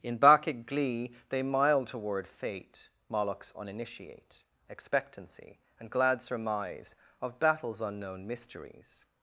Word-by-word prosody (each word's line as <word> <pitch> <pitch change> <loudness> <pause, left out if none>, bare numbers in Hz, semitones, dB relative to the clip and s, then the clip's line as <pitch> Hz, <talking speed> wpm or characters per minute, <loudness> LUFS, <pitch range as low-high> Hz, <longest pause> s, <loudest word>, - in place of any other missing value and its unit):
In 120 -1 -4
Bacchic 145 -2 +8
glee 125 -3 -2 0.2
they 130 0 -1
mile 135 0 +4
toward 105 -5 -5
Fate, - - -9 0.2
Moloch's 100 -2 -3
uninitiate; 110 +4 -11 0.3
Expectancy, - - -5 0.2
and 115 -1 -14
glad 130 -1 +3
surmise 110 -3 -5 0.3
Of 125 0 -6
battle's 155 -8 +2
unknown 100 -2 -7
mysteries. 120 +1 -12
120 Hz, 110 wpm, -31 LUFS, 105-130 Hz, 0.3 s, Bacchic